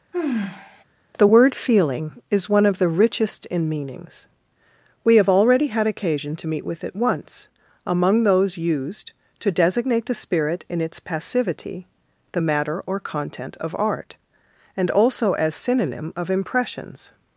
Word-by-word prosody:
The 205 - +8
word 235 +6 +8
"feeling" 155 - 0
is 200 -3 0
one 205 0 +5
of 200 -2 +2
the 180 - +3
richest 220 +5 +1
in 170 -3 -2
meanings. 145 -4 -8 0.8
We 230 - +6
have 200 -3 +6
already 250 +10 +5
had 220 -3 0
occasion 155 -9 -2
to 165 - -8
meet 155 -1 -4
with 165 - -7
it - - -7
once, 245 +4 -3 0.4
among 185 +6 +3
those 190 -2 +3
used 165 +2 -4 0.3
to 200 - 0
designate 230 +7 +1
the 250 - -1
spirit 170 -5 -2
in 175 -1 -3
its 160 0 -4
passivity, 180 +1 -4 0.5
the 175 - -1
matter 150 +1 -1
or 195 +1 -3
content 145 -7 -7
of 160 - -7
art, 215 +1 -3 0.6
and 185 -2 0
also 220 -1 +3
as 160 0 -1
synonym 170 - -2
of 175 +1 -4
impressions. 195 +7 -3
185 Hz, 145 wpm, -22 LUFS, 160-220 Hz, 0.8 s, The